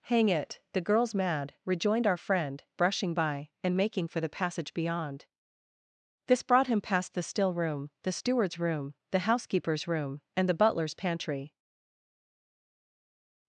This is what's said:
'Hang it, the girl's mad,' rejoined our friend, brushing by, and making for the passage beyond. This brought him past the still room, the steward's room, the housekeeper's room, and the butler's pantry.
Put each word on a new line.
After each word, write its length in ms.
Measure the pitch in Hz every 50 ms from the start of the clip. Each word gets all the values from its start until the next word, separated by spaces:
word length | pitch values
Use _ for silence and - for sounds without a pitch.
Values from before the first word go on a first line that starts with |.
| _
'Hang 260 | - 240 233 220 208
it, 320 | 180 151 - _ - - _ _ -
the 80 | 190
girl's 320 | 170 - 208 226 240 233 -
mad,' 400 | 190 185 180 160 147 139 143 _ _ _
rejoined 440 | 185 185 165 - 202 214 240 233
our 100 | 208 180
friend, 460 | 175 - - 196 180 156 139 139 143 _ _ _
brushing 380 | - 175 190 196 - - 175 165
by, 360 | 170 160 151 147 143 147 - _ _ -
and 140 | 185 180
making 300 | 185 196 214 - 190 165
for 120 | 165 - 165
the 100 | 156 156
passage 440 | - - 190 175 - - 156 - _
beyond. 540 | 170 160 170 170 170 160 147 139 139 - _ _ _ _ _ _ _ _ _ _ _ _ _ _ _ _ _ _ _ _
This 160 | - 254 247
brought 260 | - - 247 254 269
him 140 | 254 233 208
past 320 | - - 202 180 185 - _
the 100 | 180 175
still 300 | - - - 196 190 175
room, 380 | 170 170 160 151 143 139 147 _ _ -
the 80 | 185
steward's 460 | 180 - - 247 254 254 208 170 -
room, 380 | 165 170 170 160 151 139 139 - _ _ _
the 80 | - 185
housekeeper's 680 | 175 208 233 247 - _ - 175 - 165 156 151 -
room, 340 | 175 170 160 147 139 135 147 _ _ _
and 140 | 185 185 180
the 80 | 175
butler's 380 | 160 208 220 - - 160 156 -
pantry. 580 | - - 180 170 165 - - 143 139 135 147 _ _ _ _ _ _ _ _ _ _ _ _ _ _ _ _ _ _ _ _ _ _ _ _ _ _ _ _ _ _ _ _ _ _ _ _ _ _ _ _